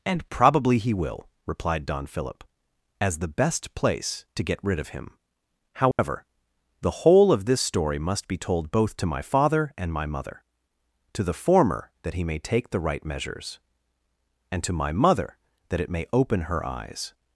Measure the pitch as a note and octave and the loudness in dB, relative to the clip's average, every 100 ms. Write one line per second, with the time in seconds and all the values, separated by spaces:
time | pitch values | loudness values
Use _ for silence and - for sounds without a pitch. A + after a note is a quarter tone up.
0 | - F3+ - - B2+ C#3+ B2+ A#2+ A2+ G2+ | -2 -4 -6 6 6 8 4 2 2 0
1 | C#2+ G#1+ - _ - E2 E2+ E2 C#2+ C#2+ | -2 -4 -14 _ -8 -4 -2 -2 -2 -6
2 | C#2 - C2 - - _ _ _ _ _ | -4 -6 -8 -10 -20 _ _ _ _ _
3 | G2+ D#2 E2+ D2+ C#3+ - - - B2 E2 | -2 -2 -4 0 0 0 -10 -2 -2 0
4 | - - _ - D#2+ F2 G2 E2+ C#2+ C#2 | -6 -10 _ -6 -4 -2 -2 -2 -4 -10
5 | - _ _ _ _ _ _ - C3 - | -12 _ _ _ _ _ _ 0 0 2
6 | E2 - _ _ _ _ _ _ F2+ - | -2 -6 _ _ _ _ _ _ -4 4
7 | D#3+ F#3+ G3+ B2 G2+ B2+ - F#2+ D2+ D2 | 6 8 8 4 2 0 0 -2 -2 -2
8 | D#2+ G2 - F#2 - F2 D#2 A2+ A2 - | -2 -4 -4 -6 -2 -2 0 0 0 -2
9 | F#2 C#2 - C3+ D3 D#3 D3 - F2 D#2+ | -2 -2 0 2 2 2 -2 -6 -4 -4
10 | D2+ C#2+ - - _ _ _ _ _ _ | -4 -6 -8 -14 _ _ _ _ _ _
11 | _ - F2+ E2 - F#3 B2 A1+ - _ | _ -4 -4 -2 4 4 4 0 -8 _
12 | - E2 E2 D2+ - A2+ - G#2 D#2+ D2 | -8 -4 -4 -4 -2 -2 0 -4 -2 -4
13 | D#2 C#2 - - - - _ _ _ _ | -6 -8 -8 -10 -14 -16 _ _ _ _
14 | _ _ _ _ _ F#2 E2+ E2+ D2 E2 | _ _ _ _ _ -6 -2 -2 0 2
15 | E3+ C#3 D#2 _ _ _ _ E2+ - E2 | 4 2 -2 _ _ _ _ -4 -2 -4
16 | - B2 C3+ G2 D#2+ E2+ - B1 G#1+ - | 0 0 2 -2 -2 -4 -4 -8 -10 -12
17 | - _ _ | -14 _ _